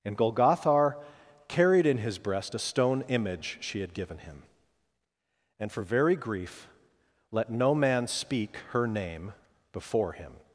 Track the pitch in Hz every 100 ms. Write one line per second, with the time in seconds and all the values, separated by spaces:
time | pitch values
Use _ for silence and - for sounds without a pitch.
0 | 104 101 113 110 127 170 156 147 147 139
1 | - - - - - - 180 185 156 123
2 | 107 95 104 95 - 113 - - 127 131
3 | 131 123 101 90 - - - 101 92 95
4 | 92 82 - 71 - _ _ _ _ _
5 | _ _ _ _ _ _ 107 117 92 120
6 | 156 180 123 98 90 - - _ _ _
7 | _ _ _ 110 113 117 127 151 135 127
8 | 120 - - 131 107 - - 123 120 107
9 | 90 82 95 - _ _ _ - - 117
10 | 92 - 73 62 _